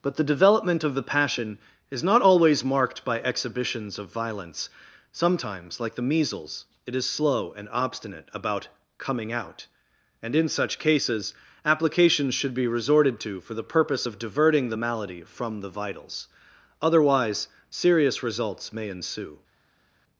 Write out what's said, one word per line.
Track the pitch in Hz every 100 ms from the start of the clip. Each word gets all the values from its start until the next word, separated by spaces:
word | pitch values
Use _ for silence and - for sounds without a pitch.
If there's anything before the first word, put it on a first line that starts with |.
But | 139 -
the |
development | 147 139 190 220 180 165
of | 151
the | 131
passion | - 143 143 - 110 104 _ _ _
is | 131
not | 170 233
always | 196 180 160 147
marked | 131 135 127 -
by | - 117
exhibitions | 127 - 123 107 123 117 107 95
of | 95
violence; | 113 113 107 85 - - - - - _
sometimes, | - 175 180 113 95 87 -
like | 113
the | -
measles, | 123 160 147 95 78 - - _ -
it |
is | 127 127
slow | - 151 123 95
and | 104 107
obstinate | 117 127 - 107 82 -
about | 104 107 101 - _ _ _
"coming | - 123 110
out," | 120 85 - - _ _ _ _ _
and | 117
in | 147 160
such | - 127 -
cases | 151 151 - 110 101 - _ _ 151
applications | 156 160 175 170 - 139
should | - 135
be | 127 123
resorted | 117 117 151 143 113
to | 110 98
for | -
the | 110
purpose | 110 160 156 139
of | 123 98
diverting | 113 107 156 151 123
the |
malady | 113 117 113 101 90
from | 82 - 120 107
the | 98
vitals; | 98 104 80 73 - - _ _ _ _ _
otherwise | 160 165 147 135 117 101 - _ _
serious | - 180 170 143 113
results | 120 104 110 92 -
may | 110 107
ensue. | 92 - - 90 73 _ _ _ _ _ _ _